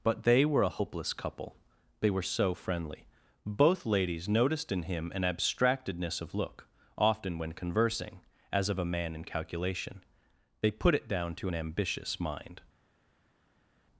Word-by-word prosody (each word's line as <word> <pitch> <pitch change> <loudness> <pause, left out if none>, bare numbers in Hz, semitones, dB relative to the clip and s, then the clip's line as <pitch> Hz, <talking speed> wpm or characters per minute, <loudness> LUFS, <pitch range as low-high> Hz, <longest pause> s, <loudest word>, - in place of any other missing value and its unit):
But 115 0 +1
they 120 +4 +7
were 150 -2 +4
a - - 0
hopeless - - -2
couple, - - -8 0.4
they 105 - +4
were 95 -1 0
so 90 +1 +1
friendly. 85 -4 -5 0.4
Both 145 - +4
ladies 90 -4 0
noticed 135 +9 +2
in 90 -4 -1
him 85 -1 -4
an 95 -1 -1
abstractedness 90 -1 +1
of - - -9
look, - - -4 0.3
often 105 -5 +2
when 80 0 -5
conversing, 110 +7 -1 0.3
as 100 0 +2
of 100 -2 -1
a 90 - 0
man 85 -2 -2
in 80 - -9
calculation; 85 +3 -4 0.6
they 110 0 +3
put 150 +9 +4
it - - -4
down 85 -4 -2
to 95 - -5
an 90 - -1
ambitious 85 +3 -2
mind. - - -6
95 Hz, 155 wpm, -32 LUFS, 85-110 Hz, 0.6 s, they